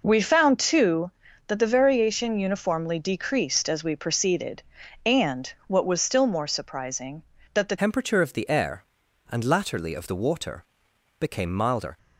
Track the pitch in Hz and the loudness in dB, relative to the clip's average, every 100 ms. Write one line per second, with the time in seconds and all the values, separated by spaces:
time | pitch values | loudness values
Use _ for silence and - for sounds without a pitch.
0 | 196 220 190 320 302 262 - 330 202 165 | 4 2 4 4 6 4 2 4 4 2
1 | 180 _ - - - 208 226 254 277 254 | -4 _ -20 -20 -6 0 2 6 6 4
2 | 220 214 233 214 190 196 190 165 165 165 | 2 0 -2 -2 -2 -2 -2 -2 -2 -4
3 | 170 190 - 262 139 - - 160 160 147 | -2 -4 -2 -2 0 -2 -2 -2 -4 -4
4 | 170 - 196 175 120 - - - - - | -4 -2 0 0 -4 -10 -18 -20 -20 -4
5 | 226 262 165 127 131 - - 190 185 175 | 0 2 2 -2 -10 -16 0 0 2 -2
6 | - 262 262 170 151 - - 139 131 135 | 0 2 2 0 -4 -6 -8 -10 -8 -8
7 | 131 156 _ _ - - 196 196 208 254 | -10 -14 _ _ -4 -2 0 0 0 -2
8 | - 202 160 - - 151 78 - _ _ | 0 2 2 -2 0 0 0 -6 _ _
9 | _ _ - 120 117 175 196 107 82 76 | _ _ -6 -4 0 0 0 -6 -6 -8
10 | - 92 123 170 - 58 _ _ _ _ | -6 -2 -2 -2 -6 -12 _ _ _ _
11 | _ _ 160 - 87 92 117 120 82 - | _ _ -6 -4 -4 0 0 -2 -6 -14
12 | _ | _